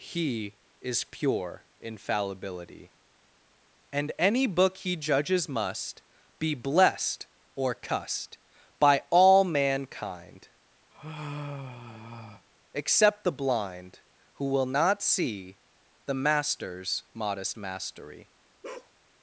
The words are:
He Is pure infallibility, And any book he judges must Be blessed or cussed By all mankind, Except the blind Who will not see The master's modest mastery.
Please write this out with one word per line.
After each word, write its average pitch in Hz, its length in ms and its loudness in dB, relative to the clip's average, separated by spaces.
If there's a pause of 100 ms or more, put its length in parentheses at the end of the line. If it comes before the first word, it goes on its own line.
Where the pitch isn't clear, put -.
He 117 560 -4 (240)
Is 123 220 -4
pure 95 640 -2 (120)
infallibility, 95 1120 -6 (1000)
And 143 240 -2
any 220 300 2
book 185 300 2
he 180 180 -2
judges 151 520 2
must 107 540 -4 (380)
Be 160 160 0
blessed 139 720 2 (280)
or 131 200 0
cussed - 640 -6 (400)
By 143 320 6
all 190 320 10
mankind, 135 1040 -2 (2250)
Except - 500 4
the 175 80 2
blind 104 680 -2 (340)
Who 139 140 -4
will 135 180 2
not 156 360 0
see 101 580 -2 (440)
The 139 100 -2
master's 131 880 -2 (100)
modest 104 440 -4
mastery. 92 760 -10 (920)